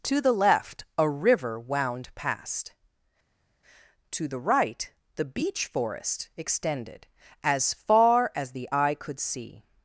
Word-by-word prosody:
To 275 +1 +1
the 270 -3 +4
left 205 -3 +3
a 160 -1 +4
river 145 - +2
wound 125 0 -3
past; - - -4 1.4
to 160 - -3
the 135 -2 -7
right - - +1 0.2
the 155 - -1
beech 320 - -3
forest - - -4
extended 155 -6 -4 0.4
as 140 -2 +3
far 230 +3 +6
as 135 -3 -4
the 125 -1 -9
eye 145 +1 +2
could 145 -1 -11
see. 115 -5 -5
145 Hz, 130 wpm, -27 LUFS, 130-210 Hz, 1.4 s, far